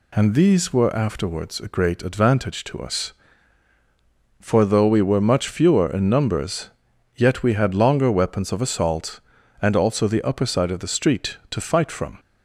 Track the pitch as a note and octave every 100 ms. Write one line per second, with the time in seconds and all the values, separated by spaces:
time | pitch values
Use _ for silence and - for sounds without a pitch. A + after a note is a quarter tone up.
0 | _ - G#2+ A#2+ G3 F#3 - B2+ A#2 -
1 | G#2+ - F#2+ D#2+ E2 - - - F2+ F2
2 | F2+ F#2+ A2 C3+ F#2+ - - - B1 -
3 | - _ _ _ _ _ _ _ _ _
4 | _ _ _ _ - A2+ G#2 G#2 G#2+ A2
5 | F#2+ G2+ G#2+ C3 - - E3 B2+ E2 F#2+
6 | F#2+ B2 C3+ E2 C#2 - - _ _ _
7 | _ - A#2+ - B2 G#2 G#2 F#2+ A#2+ C#3+
8 | C3 F#2+ F#2 - F#2+ G2 B2 - E2+ D#2+
9 | - - _ _ _ _ G#2+ G2+ G#2 -
10 | G#2+ A2 - - B2+ - F2+ F2+ - -
11 | D#3+ B2 - - _ - - E3 D#3 -
12 | D2+ - _ _